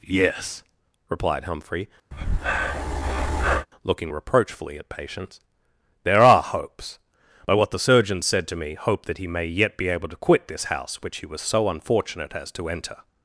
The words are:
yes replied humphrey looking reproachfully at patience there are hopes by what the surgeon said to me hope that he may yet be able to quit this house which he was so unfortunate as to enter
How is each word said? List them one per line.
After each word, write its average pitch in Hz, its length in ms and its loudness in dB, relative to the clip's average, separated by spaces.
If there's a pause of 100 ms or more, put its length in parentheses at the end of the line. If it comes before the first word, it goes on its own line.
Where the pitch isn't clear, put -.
yes - 600 0 (460)
replied 82 340 -2
humphrey 85 460 -8 (1900)
looking 80 300 -4
reproachfully 76 680 -2
at 78 120 -14
patience - 520 -12 (640)
there 98 180 4
are 117 220 10
hopes - 560 -8 (460)
by 95 80 4
what 104 160 4
the 95 100 -6
surgeon 104 420 4
said 92 260 0
to 85 80 -6
me 78 180 -6
hope - 320 -2
that 85 120 -6
he 92 100 -8
may 85 180 -4
yet 92 320 0
be 92 100 -2
able 87 200 -2
to 78 80 -12
quit - 320 4
this - 180 -8
house - 360 -6
which - 160 -10
he - 80 -12
was 78 160 -10
so 110 280 0
unfortunate 87 640 -2
as 71 180 -10
to 82 160 -8
enter 85 300 -6 (260)